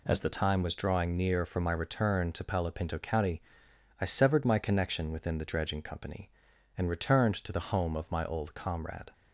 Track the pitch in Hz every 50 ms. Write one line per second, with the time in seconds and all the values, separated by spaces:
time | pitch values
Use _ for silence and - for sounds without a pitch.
0 | _ - - - - 80 - - 98 98 98 95 87 85 - - - 98 92 90
1 | 87 85 87 90 92 92 90 87 87 - - 95 87 85 85 80 80 - - -
2 | 107 104 101 92 87 85 - - 92 - 98 92 85 85 - - 90 82 82 78
3 | - - - 110 104 92 82 - - _ - - - _ _ _ _ _ _ _
4 | 95 - - - 135 135 147 151 131 123 110 104 - - 101 98 92 - - -
5 | 80 78 80 80 - 85 80 78 78 - - 80 78 76 76 76 - - - -
6 | - 69 - - - _ _ _ _ _ _ _ _ _ _ - 90 85 85 -
7 | - - 135 135 123 110 98 - - - 92 87 - - - 95 87 82 80 78
8 | 80 - 85 82 82 - 82 80 76 76 - - - 95 87 85 78 80 - 85
9 | - - - _ _ _